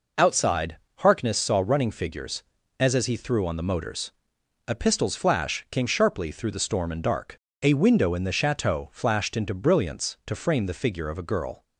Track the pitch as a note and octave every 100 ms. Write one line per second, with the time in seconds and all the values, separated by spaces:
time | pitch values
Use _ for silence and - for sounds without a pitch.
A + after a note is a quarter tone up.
0 | _ - E3+ - A2+ E2+ E2 - _ _
1 | G3 G3 A#2+ G#2 - G#2 F#2+ C#3+ A#2 -
2 | E2+ C#2+ C2+ - _ _ _ _ C3+ B2+
3 | A2+ A2+ - A#2 F2 E2 F2 F2+ C2 -
4 | - _ _ _ _ _ - - A3 -
5 | G#2+ - F#3 A2 C#2+ - - C3 B2 -
6 | A3 - E2 - A2 F#2+ - G2+ E2 D#2+
7 | E2 E2 - - _ _ C#3+ C#3 G#3 A3
8 | F#2 F2 F#2 - D3 D3 A2+ D#2 C#2 -
9 | B2 G#2+ - A#2+ G#2 F#2 B2 F3+ F2 B1+
10 | - - - A2 - D3 F#2+ F2 B2+ E2+
11 | D#2 D#2+ E2+ G2 C2 - _